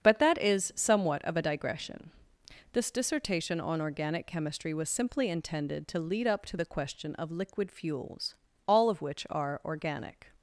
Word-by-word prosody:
But 215 Hz, 0 st, +9 dB
that 320 Hz, +3 st, +7 dB
is 200 Hz, -2 st, +4 dB
somewhat 185 Hz, -10 st, +4 dB
of -, -, -1 dB
a -, -, +4 dB
digression. 150 Hz, -3 st, -3 dB, 0.6 s
This 240 Hz, -2 st, +2 dB
dissertation 205 Hz, -, 0 dB
on 165 Hz, 0 st, -1 dB
organic 155 Hz, +2 st, -2 dB
chemistry 160 Hz, -1 st, -4 dB
was 160 Hz, 0 st, -2 dB
simply 250 Hz, +1 st, +1 dB
intended 155 Hz, -, -4 dB
to 175 Hz, -, -2 dB
lead 200 Hz, +9 st, 0 dB
up 205 Hz, -2 st, +1 dB
to -, -, -7 dB
the 170 Hz, -1 st, -1 dB
question 150 Hz, +1 st, -5 dB
of 165 Hz, -1 st, -6 dB
liquid 195 Hz, +2 st, -3 dB
fuels, 150 Hz, -6 st, -5 dB, 0.3 s
all 220 Hz, +3 st, +8 dB
of 205 Hz, -7 st, 0 dB
which 145 Hz, 0 st, -5 dB
are 145 Hz, -1 st, -2 dB
organic. 160 Hz, -1 st, -5 dB
165 Hz, 165 wpm, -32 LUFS, 155-205 Hz, 0.6 s, But